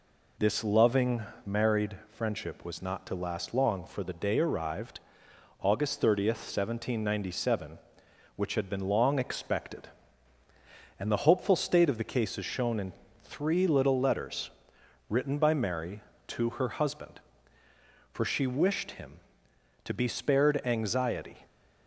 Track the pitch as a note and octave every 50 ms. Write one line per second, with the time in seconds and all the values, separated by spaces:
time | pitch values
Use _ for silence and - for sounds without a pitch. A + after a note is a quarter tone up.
0 | _ _ _ _ _ _ _ - G#2 G#2 - - - G#2+ G#2 A2 A#2 A#2+ A#2+ C3+
1 | B2 B2 B2 A#2 G#2+ - - - - G2+ G2 G#2 A2 A2 G#2+ G#2+ G#2+ G2+ G2+ F2
2 | - - - - A#2 A2 G#2 - - F2 D#2 - - F2 E2+ - F2+ F#2 F#2+ -
3 | - - G2+ F2 F2+ F2 F2 E2+ - - - B2+ C3+ A#2+ G2 F#2 E2 - - -
4 | F#2+ F2 E2+ - - G2+ G#2+ C3+ E3 E3 A#2 E2 D#2+ D#2 D#2 F2+ A#2 - - -
5 | _ - - - - - - - - - - _ - G2 G#2+ A#2 D3 - - -
6 | - A2+ G#2 G2+ G2 G#2+ A2+ - - - - G#2 G2 G#2 A#2 A#2 - - A#2+ A2
7 | G#2+ G#2 G#2+ G#2 G2 F#2 F2 - - B2+ A#2+ G2 D#2+ D2 D#2+ - - - _ -
8 | _ _ _ _ - _ _ - G2+ - - A2+ G2 F#2+ G2+ G2 F#2+ F#2+ G2+ G#2+
9 | A#2+ C3+ C#3+ - - - - - - - G2+ F2+ - - - - - - - _
10 | _ _ _ _ _ _ _ _ _ _ _ _ _ - - - - - _ _
11 | G2 G#2+ G#2+ - - C#3+ F#3 F3+ - - F#3+ - - - - F3 F3 D3+ A#2+ G#2+
12 | A2 - - C3 A2+ - - - F#2 - - - B2 A#2+ A#2 G#2+ F#2+ F#2+ - -
13 | - - - - - - - - D3 D#3 E3 F3+ F#3 F3+ D3+ C3+ C3 C#3 C3+ B2+
14 | C3 C3+ B2 D#2+ C#2 - - - - - - _ _ _ _ _ - - _ _
15 | _ _ G#2 B2 C3 C#3 C#3 D3 D3+ D3+ D#3 D3 A#2 F#2 F2 E2 D#2+ F2 G2+ G#2
16 | - - _ _ _ - - - A#2 A#2 - - C3 A#2 - - D3+ C#3+ - -
17 | - - - - _ _ _ _ _ _ _ _ _ _ _ _ _ - - _
18 | _ _ _ - A2+ - - - C#3 B2+ B2+ C#3 E3 G3 G3 - - - - -
19 | D2+ C2 D2 - _ _ _ _ _ _ _ _ _ _ _ _ _ - G#2 -
20 | B2+ A#2 - - - - C#3 C3+ C#3+ D3+ C#3 C#3+ - C3 A#2+ A2+ A2 G2+ G#2 B2+
21 | B2+ B2 G2+ E2 - - - - - _ _ _ _ _ _ _ _